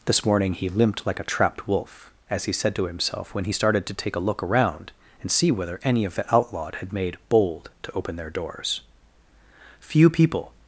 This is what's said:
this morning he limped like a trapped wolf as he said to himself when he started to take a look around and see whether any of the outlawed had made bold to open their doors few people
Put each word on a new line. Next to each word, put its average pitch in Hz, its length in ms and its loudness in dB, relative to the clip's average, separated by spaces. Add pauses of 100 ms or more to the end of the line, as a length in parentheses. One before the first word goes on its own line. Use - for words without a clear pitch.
this - 200 0
morning 101 280 2
he 92 160 -4
limped 104 360 0
like 92 140 -2
a - 60 -10
trapped - 420 0
wolf - 440 -4 (180)
as 98 160 -4
he 101 80 -2
said 107 220 -2
to 98 100 0
himself 87 500 -6
when 98 100 -4
he 98 80 -2
started 107 360 2
to 104 60 -8
take - 220 -6
a 87 80 -2
look 101 200 -2
around 95 500 0 (280)
and 92 100 -8
see 170 200 2
whether 90 320 -4
any 120 220 2
of 87 100 -6
the - 180 -4
outlawed 92 440 0
had 95 160 -10
made 92 240 -4 (120)
bold 95 400 2 (140)
to - 100 -12
open 92 220 -6
their 82 140 -8
doors - 520 -8 (1000)
few 160 280 6
people 160 440 2 (140)